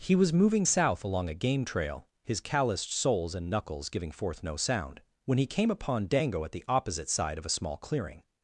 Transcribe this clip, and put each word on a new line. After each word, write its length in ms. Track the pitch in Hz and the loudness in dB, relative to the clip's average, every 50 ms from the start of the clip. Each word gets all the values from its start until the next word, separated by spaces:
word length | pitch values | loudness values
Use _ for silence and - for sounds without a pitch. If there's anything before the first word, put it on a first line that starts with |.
| - | 4
He 120 | - 185 | 4 6
was 180 | 185 190 170 151 | 6 6 6 6
moving 320 | 175 202 214 220 214 | 6 6 6 6 4
south 400 | 185 - - - 165 135 107 - | 2 2 4 4 4 2 2 0
along 260 | - 101 95 92 90 92 | -2 -2 0 0 0 -2
a 60 | 87 | -2
game 300 | 85 - 127 135 139 123 | 0 0 2 2 0 -2
trail, 420 | - - 95 78 73 71 65 - _ _ _ | -2 -2 -2 -2 -2 -4 -8 -12 _ _ _
his 180 | _ - 117 - | _ -4 -4 -4
calloused 520 | _ - - 143 135 120 98 87 - - | _ -2 0 2 2 2 0 -2 -4 -6
soles 420 | - - - 143 117 92 85 85 87 | -4 0 2 2 2 2 0 -2 -4
and 160 | 92 85 87 | -6 -4 -2
knuckles 400 | 98 107 - - 80 71 73 - | -2 -2 -2 -4 -8 -8 -8 -6
giving 220 | - 101 87 78 | -6 -6 -6 -6
forth 320 | - - 107 90 80 - | -6 -4 -4 -4 -4 -4
no 120 | - 82 76 | -6 -6 -4
sound, 460 | 76 - - 127 104 76 67 67 - _ _ _ _ _ | -2 -2 -2 0 -2 -2 -6 -12 -18 _ _ _ _ _
when 140 | - 131 127 | 0 2 2
he 80 | 135 | 2
came 240 | - - - 208 226 | 0 0 0 2 2
upon 360 | 202 - - - 127 110 101 | 0 -2 -2 -2 0 0 0
Dango 380 | 85 - 135 156 135 92 82 78 | 2 2 2 2 0 -2 -2 -4
at 80 | 78 | -4
the 100 | - 87 - | -6 -8 -4
opposite 420 | - 127 131 - - 85 80 78 - | 0 0 0 0 -2 -6 -6 -4 -4
side 300 | - - 87 78 78 80 | -2 -2 -2 -2 -4 -6
of 80 | 80 | -4
a 20 | 80 | -4
small 280 | - - 90 80 73 | -4 -4 -4 -6 -6
clearing. 480 | - - - 156 143 82 78 76 - _ _ _ _ | -8 -6 -6 -4 -4 -4 -6 -12 -18 _ _ _ _